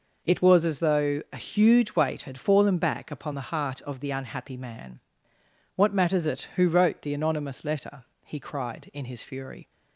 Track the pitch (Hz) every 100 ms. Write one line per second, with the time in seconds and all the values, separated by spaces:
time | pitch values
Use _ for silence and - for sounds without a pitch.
0 | _ _ - 170 180 180 165 147 160 151
1 | 147 143 - 131 - 208 214 240 226 -
2 | 135 135 - 131 - 202 202 180 160 123
3 | - 147 156 143 127 160 143 127 - 131
4 | 139 135 127 135 - 127 127 113 127 123
5 | _ _ _ _ _ _ _ - 202 196
6 | 175 185 156 117 - - 180 170 180 -
7 | 147 143 156 156 147 127 147 151 - 127
8 | _ _ _ 147 - 143 120 120 - 143
9 | 127 120 - 135 135 123 - _ _